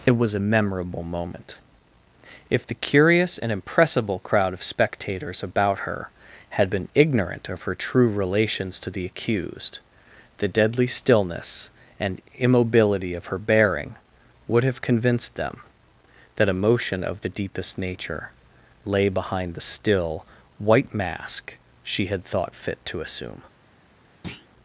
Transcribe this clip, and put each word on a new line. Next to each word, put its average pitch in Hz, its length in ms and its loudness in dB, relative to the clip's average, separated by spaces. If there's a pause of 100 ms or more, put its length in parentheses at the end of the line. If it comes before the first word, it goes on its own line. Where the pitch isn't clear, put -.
It 123 100 6
was 113 160 2
a 101 60 -2
memorable 98 640 0
moment. 87 520 -8 (920)
If - 180 0
the 123 60 -6
curious 170 640 4
and 117 140 -4
impressible 104 720 0
crowd 95 280 2
of 92 120 -8
spectators 92 800 -4
about 101 420 0
her - 240 -8 (400)
had 98 220 0
been 95 240 -4
ignorant 123 540 2
of 92 140 -8
her 92 120 -4
true 123 340 2
relations 101 680 -2
to - 100 -6
the 92 160 -6
accused, - 720 -6 (640)
the 104 80 0
deadly 113 400 2
stillness - 840 0 (300)
and 95 180 -4 (220)
immobility 113 760 4
of 87 140 -8
her 95 100 -6
bearing 107 540 2 (560)
would 117 160 4
have 131 180 -2
convinced 120 540 0
them - 220 -6 (800)
that 104 120 4
emotion 98 540 2
of 90 180 -6
the 98 80 -4
deepest - 480 -6
nature 92 540 -8 (540)
lay 98 220 -2
behind 92 460 -4
the - 80 -10
still, 87 640 -2 (360)
white 110 340 2
mask - 640 -6 (280)
she - 220 -4
had 92 200 -6
thought - 300 -4
fit - 300 -8
to 85 160 -8
assume. - 400 -6 (1200)